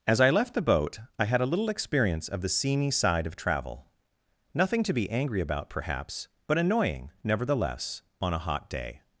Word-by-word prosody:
As 110 +2 +5
I 130 +1 +9
left 240 - +2
the - - +1
boat 75 - +2 0.2
I 110 - +4
had 125 +3 +2
a - - +3
little 190 - 0
experience 115 - +1
of 100 -2 -5
the 95 - -2
seamy 135 +10 +2
side 85 -11 +3
of 80 - -9
travel; 70 -9 -3 0.7
nothing 190 +6 +2
to 210 -4 0
be 115 -6 0
angry 120 -4 0
about, 75 -3 -4
perhaps, - - -5 0.2
but 155 - +3
annoying, 170 - +1
nevertheless, 110 - -1 0.2
on 90 -2 -1
a 80 -1 -4
hot - - -3
day. - - -8
115 Hz, 190 wpm, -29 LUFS, -, 0.7 s, I